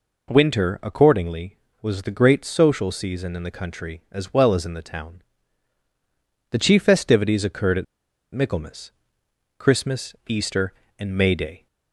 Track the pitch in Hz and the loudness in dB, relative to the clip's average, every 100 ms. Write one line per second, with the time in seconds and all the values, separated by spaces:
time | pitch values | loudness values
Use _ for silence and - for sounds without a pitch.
0 | _ _ - 127 151 113 90 98 107 - | _ _ 2 2 4 0 -2 -2 -10 4
1 | 151 104 85 82 90 _ _ _ 107 95 | 4 4 -2 -8 -10 _ _ _ -6 -6
2 | 104 101 123 139 - - 160 135 98 - | -8 2 4 4 -2 2 2 2 -6 -6
3 | 98 90 90 85 87 - 87 - 82 82 | -8 -8 -8 -8 -10 -10 -12 -10 -12 -14
4 | _ 98 92 135 127 92 82 82 - 82 | _ -12 -4 2 2 2 -4 -12 -12 -14
5 | 80 90 _ _ _ _ _ _ _ _ | -14 -20 _ _ _ _ _ _ _ _
6 | _ _ _ _ _ 120 - 202 - 190 | _ _ _ _ _ -2 4 4 4 2
7 | - 113 104 107 98 - 95 92 87 _ | 4 2 4 -2 -4 -2 -2 -2 -6 _
8 | _ _ _ 123 135 85 78 - - _ | _ _ _ -6 -4 -4 -8 -18 -20 _
9 | _ _ _ _ _ _ - 131 135 131 | _ _ _ _ _ _ 2 2 -2 -8
10 | - _ - 110 - 98 95 _ _ _ | -10 _ -6 -4 -2 -4 -4 _ _ _
11 | 101 95 95 87 78 82 _ _ _ | -6 2 2 2 -4 -10 _ _ _